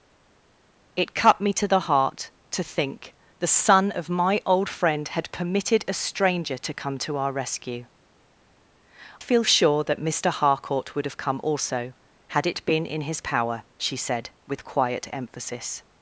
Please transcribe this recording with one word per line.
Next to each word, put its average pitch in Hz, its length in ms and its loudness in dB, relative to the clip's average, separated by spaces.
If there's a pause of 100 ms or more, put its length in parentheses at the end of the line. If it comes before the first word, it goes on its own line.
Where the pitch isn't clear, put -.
(960)
It - 180 -2
cut - 240 6
me 202 140 2
to 202 160 -2
the 190 120 6
heart 135 500 0 (200)
to 180 120 -4
think - 520 -6 (240)
the 175 80 0
son 190 460 4
of 170 160 -6
my 180 360 0
old 190 240 4
friend 151 380 0
had - 240 -4
permitted 196 560 0
a 190 60 -4
stranger 180 640 0
to - 160 -8
come 139 240 -6
to 147 180 -6
our 139 160 0
rescue." 123 540 -6 (1300)
"feel 233 260 2
sure 151 400 4
that - 160 0
Mister 160 300 0
Harcourt 139 680 0
would 143 80 -2
have 139 140 -6
come 135 260 -4
also, 131 480 -2 (360)
had 147 180 0
it - 180 -2
been 160 220 2
in 156 160 -6
his 156 180 -4
power," 117 460 -2 (120)
she - 200 -4
said, 120 340 -4 (160)
with 139 160 -6
quiet 123 500 -2
emphasis. 120 680 -10 (180)